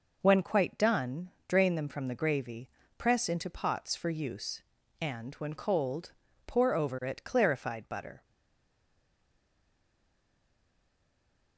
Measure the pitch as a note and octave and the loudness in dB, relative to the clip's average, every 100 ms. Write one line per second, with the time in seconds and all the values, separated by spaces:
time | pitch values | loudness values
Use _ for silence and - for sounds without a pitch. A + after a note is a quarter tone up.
0 | _ _ F#3+ G3 - G#3+ F3 - G#3+ F#3+ | _ _ 6 6 4 2 2 2 2 2
1 | B2 C#3+ F3+ _ - F#3 F#3+ E3 D3 D3 | -2 -6 -8 _ 0 4 4 2 -2 -4
2 | C3 A#2+ D#3+ D3 A#2+ A2+ B2+ _ _ _ | -4 -2 0 0 -2 -10 -12 _ _ _
3 | A#3 A#3+ - E3+ E3+ - F3 A#2+ - - | 0 0 0 -2 -4 -4 -2 -2 -4 -4
4 | E3+ D#3 C#3 - - - _ _ _ _ | -4 -2 -4 -6 -10 -10 _ _ _ _
5 | D#3 A#2 A#2 - D3+ D3+ - F3+ C3+ D3 | -6 -6 -10 -8 -8 -6 0 2 2 -4
6 | - _ _ _ - A#3+ B3+ D#3+ D3 B2+ | -8 _ _ _ -4 0 2 2 -2 -2
7 | B2+ - - B3+ F#3+ C3 B2+ A#2 - G#2 | -6 -8 -2 4 4 2 -4 -8 -8 -8
8 | - - _ _ _ _ _ _ _ _ | -8 -18 _ _ _ _ _ _ _ _
9 | _ _ _ _ _ _ _ _ _ _ | _ _ _ _ _ _ _ _ _ _
10 | _ _ _ _ _ _ _ _ _ _ | _ _ _ _ _ _ _ _ _ _
11 | _ _ _ _ _ | _ _ _ _ _